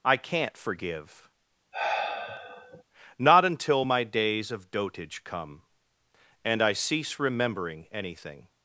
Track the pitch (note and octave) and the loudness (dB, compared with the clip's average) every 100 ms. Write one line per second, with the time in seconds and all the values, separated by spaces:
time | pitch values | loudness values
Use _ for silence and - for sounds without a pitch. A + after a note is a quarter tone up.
0 | B2+ C3 - E3+ C3+ - - F2+ F2+ D#2+ | 4 2 2 -2 -2 -4 -6 -4 -4 -6
1 | D2+ - - _ _ _ _ - - - | -10 -20 -20 _ _ _ _ -6 -4 -2
2 | - - - - - - - - _ _ | -4 -6 -10 -14 -16 -20 -20 -20 _ _
3 | - - C3 F3 F3+ D#3+ - C3+ C3 B2 | -20 2 8 8 8 -2 2 2 4 0
4 | A2+ A2+ G#2+ A2 G#2+ A2+ F#2 G#2+ G2+ - | 2 2 2 0 -4 -10 -6 -4 -4 -6
5 | D#2+ - - F2+ D2+ D2 _ _ _ _ | -12 -12 -10 -10 -10 -16 _ _ _ _
6 | _ _ _ _ A2+ A2+ A2 G2+ - D#3 | _ _ _ _ -2 4 4 2 -2 -2
7 | D3 - C#3 A#2+ B2 G2 E2+ D#2+ D#2+ G#2+ | -4 -2 -2 0 -2 -2 -6 -8 -10 -8
8 | F#2+ E2 D#2+ C#2+ - _ | -8 -10 -14 -16 -20 _